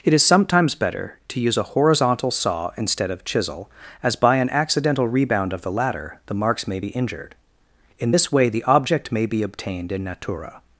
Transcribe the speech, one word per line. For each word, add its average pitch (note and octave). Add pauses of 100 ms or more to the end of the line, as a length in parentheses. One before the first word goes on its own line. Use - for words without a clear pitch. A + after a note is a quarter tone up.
It D3+
is D3+
sometimes F3
better F#2+
to -
use A#2
a G#2+
horizontal C3
saw F2
instead G2+
of F2+
chisel E2+ (320)
as, B2
by B2
an B2+
accidental C#3+
rebound A2+
of F2+
the F#2
latter, G2+
the -
marks A2
may F#2+
be G2
injured. A#2+ (640)
In A#2
this F3
way C3
the A2
object C#3
may A2+
be A2
obtained F#2+
in F#2+
natura. F2+ (180)